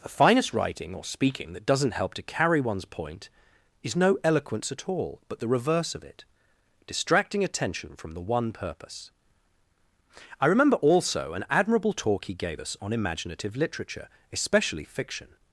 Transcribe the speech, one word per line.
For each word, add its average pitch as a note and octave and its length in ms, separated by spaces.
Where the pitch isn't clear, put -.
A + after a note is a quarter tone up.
The - 80
finest A3+ 440
writing F2+ 420
or - 80
speaking - 500
that G#2+ 120
does C#3 200
n't A2+ 80
help F#2 220
to - 80
carry E3 360
one's G#2+ 260
point D#2+ 440
is - 120
no F#3 280
eloquence D3 480
at - 180
all, C3+ 400
but - 100
the A#2 80
reverse C#3+ 460
of - 100
it, - 220
distracting G3 560
attention F#2+ 520
from D#2+ 180
the E2+ 80
one A2+ 300
purpose. - 600
I C3+ 80
remember A#3+ 300
also C#3+ 560
an F#2 160
admirable G#3 440
talk - 320
he G2 80
gave F2 280
us - 220
on G2+ 120
imaginative G2 600
literature, - 540
especially F#2+ 540
fiction. - 500